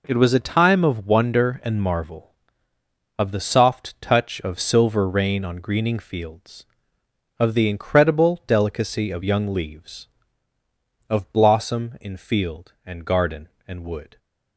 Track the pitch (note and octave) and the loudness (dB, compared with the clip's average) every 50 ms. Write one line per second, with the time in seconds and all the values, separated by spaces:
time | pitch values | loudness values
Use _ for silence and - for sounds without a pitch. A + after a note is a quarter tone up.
0 | _ - B2+ A#2+ B2+ A#2+ B2 C3 - - - E3 E3+ F3+ G3 F#3+ F3 D#3 B2 A2 | _ -2 2 4 4 4 4 2 0 0 2 4 4 6 4 4 2 0 0 -2
1 | G2 G2+ G#2+ A2 A#2 A#2+ A2+ A#2+ B2 B2 B2+ C3 - A#2 A2 G#2 G2 F#2 F2 E2+ | 0 2 2 4 4 2 0 0 0 0 -4 -6 -6 -4 -2 0 0 0 -2 -2
2 | E2 D#2+ E2+ D#2 - _ _ _ _ _ _ _ _ _ _ _ _ _ _ _ | -4 -8 -14 -18 -18 _ _ _ _ _ _ _ _ _ _ _ _ _ _ _
3 | _ _ _ - G#2 F#2+ G2+ G2 - - - C3 B2 B2+ B2+ - - - - _ | _ _ _ -4 -4 -4 -4 -6 -6 0 4 4 4 4 4 -2 -16 -20 -18 _
4 | - - B2 A#2 - - - - - G2 F2 - - - - A#2 A#2 A2+ G#2+ G#2+ | -2 2 2 2 2 -2 -14 -8 -8 -8 -8 -6 -4 2 4 4 4 4 2 0
5 | G2 F#2 F2+ G2+ G2 G2 G2+ G2 F#2+ F2 F2 F2 F2 - G2+ G#2+ A2 A#2 A#2 A2 | -2 0 0 0 0 0 -2 -4 -4 -6 -10 -10 -6 -4 -2 -2 -2 -2 -4 -6
6 | - _ - F2 E2 D#2+ D#2+ F2+ _ - - - - _ _ _ _ _ _ _ | -8 _ -10 -10 -10 -10 -14 -18 _ -20 -20 -20 -20 _ _ _ _ _ _ _
7 | _ _ _ _ _ _ _ _ A#2 A2+ A2 A#2 A2 G#2+ G#2 G2+ - - - D3 | _ _ _ _ _ _ _ _ 0 2 2 2 2 2 0 -4 -8 2 4 4
8 | D3+ D#3+ D3+ D#3 E3 E3+ F3 - _ - A#2 G#2+ G#2 G#2 - - A2 - - A2 | 4 4 4 2 2 2 0 -4 _ 0 2 2 2 0 -2 -4 -6 -6 -4 -6
9 | G#2+ G#2 F2+ F2 F#2+ G2 G2+ G2+ G#2 G2+ G2 F#2 E2 D2+ D2+ D#2 _ - - - | -6 -4 -6 -6 -2 -2 0 0 -2 -2 -2 -4 -4 -6 -10 -18 _ -20 -20 -20
10 | - _ _ _ _ _ _ _ _ _ _ _ _ _ _ _ _ _ _ _ | -20 _ _ _ _ _ _ _ _ _ _ _ _ _ _ _ _ _ _ _
11 | _ _ A2 G#2+ F#2+ _ - A2 A2 G#2+ G#2+ A2 - - A#2+ A#2 A#2+ A#2 B2 - | _ _ -4 -4 -4 _ 2 4 6 6 4 4 0 -6 -8 -8 -8 -10 -12 -14
12 | - G2+ F#2+ F#2 - - A#2 G#2 F#2+ E2+ D#2 D#2+ - _ _ _ _ F2+ F2+ E2+ | -12 -12 -12 -12 -6 -2 -2 -2 -2 -4 -8 -12 -18 _ _ _ _ -14 -14 -12
13 | E2 - F#2 F#2 F2+ E2 D#2 D2+ D#2 _ _ _ _ - A2 - E2+ E2+ E2 D2+ | -4 -2 0 0 0 0 -4 -10 -14 _ _ _ _ -14 -12 -12 -10 -10 -10 -10
14 | C#2+ _ - _ _ _ _ _ _ _ _ | -12 _ -20 _ _ _ _ _ _ _ _